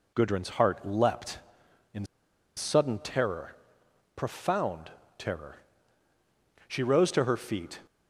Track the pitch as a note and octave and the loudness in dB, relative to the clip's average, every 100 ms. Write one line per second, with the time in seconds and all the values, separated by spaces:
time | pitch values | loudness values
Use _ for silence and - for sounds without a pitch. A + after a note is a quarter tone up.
0 | _ - A2 G2 F#2 - A2+ F2+ G2 G#2 | _ 0 2 2 -2 -2 -2 -2 -4 2
1 | A#2 - - - - _ _ _ _ G#2 | 2 0 -12 -14 -18 _ _ _ _ -10
2 | G2+ _ _ _ _ - - D3+ D3 G#2+ | -10 _ _ _ _ -10 4 4 4 -2
3 | - C3+ A#2 E2 C#2+ - _ _ _ _ | -2 0 0 -2 -10 -18 _ _ _ _
4 | _ - C3 - - G3 C3+ D#2+ D#2+ - | _ -8 -8 -4 -2 0 0 -4 -14 -20
5 | _ - - E2+ D2 - _ _ _ _ | _ -8 -6 -6 -10 -18 _ _ _ _
6 | _ _ _ _ _ _ - - B2 C#3 | _ _ _ _ _ _ -8 -2 4 6
7 | F3+ - C3+ A#2+ - G2+ E2+ - - _ | 6 4 2 0 0 -4 -4 -14 -18 _